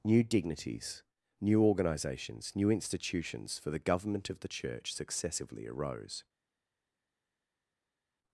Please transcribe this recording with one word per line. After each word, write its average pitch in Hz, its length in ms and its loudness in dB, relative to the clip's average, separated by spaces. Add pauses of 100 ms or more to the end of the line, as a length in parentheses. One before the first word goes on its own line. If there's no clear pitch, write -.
New 113 200 6
dignities, 80 800 -2 (360)
new 107 240 6
organizations, 78 920 0
new 101 160 4
institutions 87 880 -4
for - 100 -6
the 78 80 -2
government 98 540 0
of - 80 -8
the - 80 -10
Church - 480 -8
successively 64 720 -6
arose. 58 560 -6 (2000)